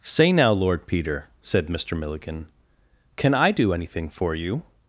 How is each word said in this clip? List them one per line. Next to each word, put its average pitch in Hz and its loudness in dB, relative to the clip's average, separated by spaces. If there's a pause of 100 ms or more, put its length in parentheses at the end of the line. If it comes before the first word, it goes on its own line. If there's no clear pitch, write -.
"Say 170 2
now, 135 6
Lord 92 0
Peter," 78 -4 (140)
said 85 0
Mister 85 -4
Milligan, 78 -8 (680)
"can 139 2
I 156 2
do 117 2
anything 85 -6
for 82 -4
you?" 90 -4 (240)